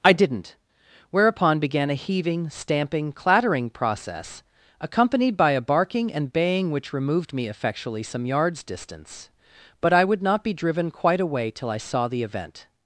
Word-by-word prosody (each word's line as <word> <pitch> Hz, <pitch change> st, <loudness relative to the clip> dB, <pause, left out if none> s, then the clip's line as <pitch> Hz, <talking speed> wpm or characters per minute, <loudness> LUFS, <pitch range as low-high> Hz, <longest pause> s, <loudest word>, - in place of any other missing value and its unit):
I 185 Hz, +1 st, +10 dB
didn't; 145 Hz, -, 0 dB, 0.6 s
whereupon 185 Hz, -6 st, +4 dB
began 145 Hz, -1 st, 0 dB
a -, -, +1 dB
heaving, 170 Hz, +2 st, -3 dB
stamping, 150 Hz, 0 st, -3 dB
clattering 185 Hz, -, +3 dB
process, 110 Hz, -2 st, -6 dB, 0.4 s
accompanied 250 Hz, -1 st, +2 dB
by 155 Hz, -, +5 dB
a 135 Hz, -2 st, +1 dB
barking 190 Hz, -, 0 dB
and 145 Hz, -6 st, -5 dB
baying 180 Hz, +1 st, +1 dB
which 140 Hz, -3 st, -5 dB
removed 145 Hz, +4 st, -2 dB
me 125 Hz, -3 st, -3 dB
effectually 110 Hz, +2 st, -5 dB
some 120 Hz, +2 st, -7 dB
yards' 150 Hz, +4 st, 0 dB
distance; 85 Hz, -4 st, -14 dB, 0.5 s
but 170 Hz, +1 st, +3 dB
I 175 Hz, 0 st, +8 dB
would 200 Hz, +1 st, 0 dB
not 205 Hz, +2 st, +2 dB
be 220 Hz, -, -2 dB
driven 170 Hz, 0 st, -2 dB
quite 175 Hz, +3 st, +1 dB
away 130 Hz, -11 st, -2 dB
till 115 Hz, +2 st, -8 dB
I 110 Hz, -, -3 dB
saw 120 Hz, +2 st, -2 dB
the 120 Hz, -1 st, -4 dB
event. 110 Hz, -, -10 dB
155 Hz, 165 wpm, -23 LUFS, 125-185 Hz, 0.6 s, I